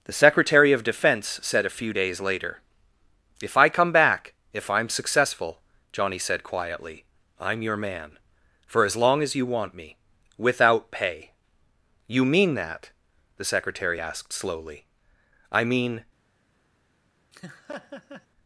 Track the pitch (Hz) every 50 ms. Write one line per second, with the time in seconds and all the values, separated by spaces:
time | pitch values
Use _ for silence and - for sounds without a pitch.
0 | _ - 101 - - 147 - 170 151 - 156 143 147 143 139 120 107 117 107 -
1 | - 156 127 - - - - - - - - 110 98 95 - - 120 110 107 101
2 | 92 92 90 90 98 95 95 90 - 90 - - _ _ _ _ _ _ _ _
3 | _ _ _ _ _ _ _ _ - 101 - 131 143 156 - - 175 175 165 165
4 | 156 131 101 - - - _ _ _ _ - 104 - - 98 107 113 113 - -
5 | - - - 151 143 - - - 90 82 - _ _ _ _ _ _ _ - -
6 | 101 98 95 90 - - 92 85 - - 104 90 87 85 82 - - 82 78 -
7 | _ _ _ _ _ _ _ _ 92 95 107 113 113 110 110 104 107 98 92 85
8 | 78 73 - _ _ _ _ _ _ _ _ _ _ _ - 123 107 98 95 113
9 | 120 127 139 151 151 131 - 139 127 123 123 117 104 90 85 87 80 76 - _
10 | _ _ _ _ _ _ _ - 107 123 120 - 123 117 117 110 - _ - -
11 | 104 92 82 78 - _ _ _ _ _ _ _ _ _ _ _ _ _ _ _
12 | _ - 123 131 131 131 147 185 202 180 143 107 87 80 80 - - - _ _
13 | _ _ _ _ _ _ _ _ 98 - - 95 - 98 92 - 98 87 85 85
14 | 82 80 - - - _ - - - 95 85 80 80 80 76 - _ _ _ _
15 | _ _ _ _ _ _ _ _ _ _ - 107 117 120 127 127 123 123 117 110
16 | - _ _ _ _ _ _ _ _ _ _ _ _ _ _ _ _ _ _ _
17 | _ _ _ _ _ _ _ - - 165 - - _ - 285 254 - _ 285 220
18 | _ _ 285 135 _ _ _ _ _